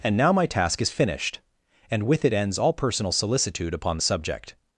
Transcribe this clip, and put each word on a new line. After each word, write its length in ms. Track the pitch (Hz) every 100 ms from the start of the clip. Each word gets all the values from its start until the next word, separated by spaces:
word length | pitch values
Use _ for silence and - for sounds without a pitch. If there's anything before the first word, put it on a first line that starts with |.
And 140 | 117 104
now 160 | 151
my 120 | 190
task 360 | 170 104 87 -
is 80 | 117
finished, 500 | - 123 71 - - _ _ _ _ _
and 140 | 110
with 220 | 107 156
it 80 | 139
ends 240 | 104 101 98
all 160 | 135
personal 380 | 160 131 - 101
solicitude 640 | - 104 131 - - 85
upon 240 | 80 92
the 60 | 80
subject. 540 | - 92 78 65 - - _